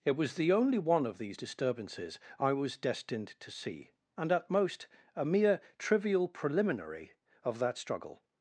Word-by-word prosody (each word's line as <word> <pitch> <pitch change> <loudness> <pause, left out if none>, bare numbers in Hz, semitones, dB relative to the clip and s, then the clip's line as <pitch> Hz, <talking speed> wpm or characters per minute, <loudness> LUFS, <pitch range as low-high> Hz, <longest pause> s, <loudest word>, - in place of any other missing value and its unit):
It 140 -1 +3
was 150 -6 0
the 165 0 +3
only 240 +4 +5
one 165 -5 +4
of 110 -6 -6
these 100 -3 -8
disturbances 120 -2 -5 0.2
I 135 0 +3
was 140 -2 -2
destined 110 -5 -3
to - - -14
see, - - -9 0.2
and 160 +2 -3
at 180 0 +2
most 195 -1 +1 0.3
a 145 -4 -2
mere 200 +3 +5 0.2
trivial 200 -4 +3
preliminary 150 - -1 0.3
of 120 -2 -2
that 125 -1 0
struggle. - - -7
160 Hz, 165 wpm, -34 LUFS, 125-190 Hz, 0.3 s, only